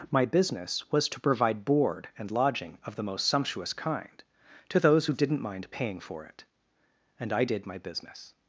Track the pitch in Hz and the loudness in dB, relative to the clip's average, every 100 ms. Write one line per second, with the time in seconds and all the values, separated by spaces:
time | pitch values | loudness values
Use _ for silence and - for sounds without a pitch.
0 | - 135 123 170 185 98 87 - - 151 | 2 2 4 4 2 -2 -6 -8 0 0
1 | - - 143 120 117 107 101 147 120 87 | 0 0 0 4 2 2 2 4 4 0
2 | - - 101 110 139 113 85 80 - 107 | -10 -10 -4 2 2 0 -10 -12 -10 -6
3 | 104 95 - 143 131 - 87 - 160 131 | -4 -2 0 0 0 -4 -6 -6 -4 -4
4 | - - _ _ _ - _ 185 156 156 | -8 -20 _ _ _ -20 _ 4 6 6
5 | 151 135 143 147 113 95 95 - 120 90 | 4 0 2 0 -2 -8 -10 -6 -6 -6
6 | - 82 76 - - _ _ _ _ _ | -10 -12 -12 -20 -20 _ _ _ _ _
7 | _ _ 113 107 123 107 98 92 87 85 | _ _ -2 0 2 0 -4 -12 -10 -12
8 | - - - _ | -14 -20 -20 _